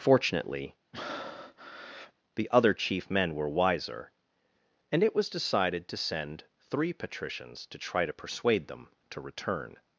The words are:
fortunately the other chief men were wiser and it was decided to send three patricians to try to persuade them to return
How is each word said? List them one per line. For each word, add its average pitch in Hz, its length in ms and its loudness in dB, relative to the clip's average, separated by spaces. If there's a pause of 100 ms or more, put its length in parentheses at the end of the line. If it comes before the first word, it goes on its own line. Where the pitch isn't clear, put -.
fortunately 92 720 2 (1600)
the 113 160 0
other 113 220 8
chief - 360 -2
men 92 240 4
were 76 140 0
wiser 78 640 0 (800)
and 160 100 4
it 220 140 2
was 208 140 2
decided 90 600 0
to - 80 -6
send 78 480 -6 (240)
three 160 240 -2
patricians - 760 -10
to - 100 -16
try - 260 0
to 73 80 -4
persuade - 560 0
them 64 220 -14 (220)
to - 100 -8
return 67 560 -6 (220)